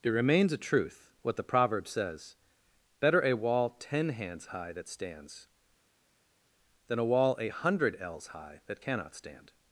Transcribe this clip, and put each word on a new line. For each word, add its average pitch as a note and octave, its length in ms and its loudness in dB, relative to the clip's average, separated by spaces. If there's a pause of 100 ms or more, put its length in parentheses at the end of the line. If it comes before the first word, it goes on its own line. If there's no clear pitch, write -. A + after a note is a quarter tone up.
It A#2+ 60 2
remains C#3+ 420 4
a D3 60 -2
truth, - 540 0 (100)
what A#2 140 0
the - 80 -4
proverb A2+ 440 2
says, F2+ 480 -6 (640)
"Better D#3+ 220 4
a C3 120 4
wall A#2+ 420 2
ten D#3 320 -2
hands G2 380 -8
high F2 260 -8
that F2 140 -10
stands, D#2 600 -12 (1400)
than A#2 100 0
a A#2 60 2
wall B2+ 340 4
a A2 100 -4
hundred D#3 500 0
ells E2 280 -10
high D#2 400 -16
that - 160 -10
cannot A2 340 -6
stand." - 380 -18 (200)